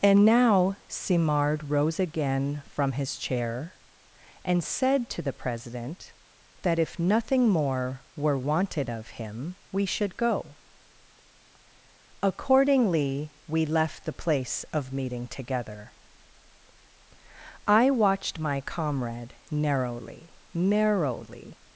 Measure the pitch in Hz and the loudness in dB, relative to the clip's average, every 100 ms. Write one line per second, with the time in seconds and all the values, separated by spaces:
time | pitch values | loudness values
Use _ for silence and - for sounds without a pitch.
0 | 202 196 208 240 247 196 185 196 - - | 6 8 8 6 6 4 2 -2 -12 -12
1 | - 175 160 147 147 151 147 147 151 165 | 0 2 4 2 2 0 0 0 0 0
2 | 180 156 139 135 139 147 - - 139 127 | -2 -2 0 0 -2 -4 -8 -2 -2 -2
3 | 135 - - 123 117 120 165 - - _ | -4 -6 -4 -2 -2 -4 -8 -14 -20 _
4 | _ - - - - 175 - - 262 277 | _ -20 -20 -12 -2 0 0 -2 0 0
5 | 233 - 143 - 131 117 117 120 120 175 | -2 -6 -6 -4 -6 -6 -6 -8 -8 -10
6 | - - _ _ _ - 180 165 160 - | -14 -20 _ _ _ -4 -2 0 0 0
7 | 170 220 - 262 240 175 143 131 127 131 | 2 2 2 2 4 4 2 0 -2 -6
8 | - - 147 135 131 156 190 - 123 117 | -12 -4 0 0 0 0 0 -2 -4 -6
9 | 110 - 110 107 151 180 - 196 202 - | -8 -10 -8 -6 -8 -10 -6 -4 -2 -2
10 | 202 - 233 180 139 - _ _ _ _ | -4 -2 -2 -2 -6 -18 _ _ _ _
11 | _ _ _ _ _ _ _ - _ _ | _ _ _ _ _ _ _ -20 _ _
12 | _ - 196 - - 269 277 269 226 165 | _ -2 -2 -2 2 4 6 4 4 2
13 | 139 135 151 - - 160 151 160 160 - | 0 -2 -6 -12 -4 -2 0 0 0 -4
14 | - - - 143 127 - - 156 131 135 | -10 -6 -2 -2 -2 -8 -4 -6 -4 -6
15 | 131 120 120 - 123 127 117 107 107 - | -4 -6 -8 -8 -4 -4 -4 -12 -16 -20
16 | - - - - - _ - - - _ | -20 -20 -20 -20 -20 _ -20 -20 -20 _
17 | - - - - - - - 214 262 262 | -20 -20 -20 -20 -20 -6 4 6 6 4
18 | 208 196 - - 156 139 - - 151 139 | 2 2 -4 -4 -2 -2 -4 -4 -2 0
19 | 120 117 120 - - 151 147 139 123 120 | -2 -6 -12 -16 -6 -2 0 0 0 -4
20 | - - 165 - _ 165 185 208 214 208 | -10 -14 -18 -20 _ -2 2 2 2 2
21 | 143 120 - 110 - - - | 0 -2 -8 -14 -16 -18 -20